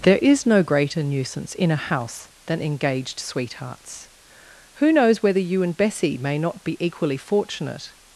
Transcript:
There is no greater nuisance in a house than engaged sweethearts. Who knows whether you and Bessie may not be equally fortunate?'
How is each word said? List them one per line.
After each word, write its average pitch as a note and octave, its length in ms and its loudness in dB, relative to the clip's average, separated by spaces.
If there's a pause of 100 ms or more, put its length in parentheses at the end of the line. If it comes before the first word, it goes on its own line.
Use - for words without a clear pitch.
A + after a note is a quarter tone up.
There F#3+ 160 6
is C4+ 300 4
no G#3 160 6
greater C#3+ 400 0
nuisance C#3+ 500 -4
in F3 160 2
a D#3+ 60 4
house - 540 -6 (180)
than E3 140 -4
engaged C3+ 580 -4
sweethearts. - 880 -10 (680)
Who D4+ 160 4
knows A#3+ 300 4
whether G3 180 2
you F#3 220 0
and F3 160 0
Bessie F#3+ 400 0
may C#3 220 -2
not E3 240 -4
be E3 200 -4
equally E3 340 -2
fortunate?' - 760 -4 (220)